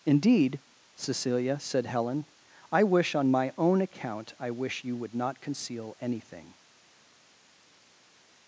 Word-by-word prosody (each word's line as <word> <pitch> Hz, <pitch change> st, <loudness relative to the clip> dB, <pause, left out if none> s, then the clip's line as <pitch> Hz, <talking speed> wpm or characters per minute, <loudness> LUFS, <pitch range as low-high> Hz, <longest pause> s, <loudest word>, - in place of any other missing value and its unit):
"Indeed, 145 Hz, -, +5 dB, 0.4 s
Cecilia," 130 Hz, +2 st, -1 dB
said 135 Hz, -3 st, -1 dB
Helen, 125 Hz, +4 st, -2 dB, 0.5 s
"I 205 Hz, -, +6 dB
wish 180 Hz, -6 st, +4 dB
on 140 Hz, -3 st, +4 dB
my 130 Hz, 0 st, +2 dB
own 180 Hz, +3 st, +5 dB
account 120 Hz, -, -6 dB
I 125 Hz, -3 st, -4 dB
wish 130 Hz, +3 st, -4 dB
you 125 Hz, -1 st, -5 dB
would 115 Hz, -2 st, -9 dB
not 125 Hz, +2 st, -3 dB
conceal 120 Hz, -6 st, -7 dB
anything. 120 Hz, -3 st, -8 dB
130 Hz, 120 wpm, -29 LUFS, 120-145 Hz, 0.5 s, I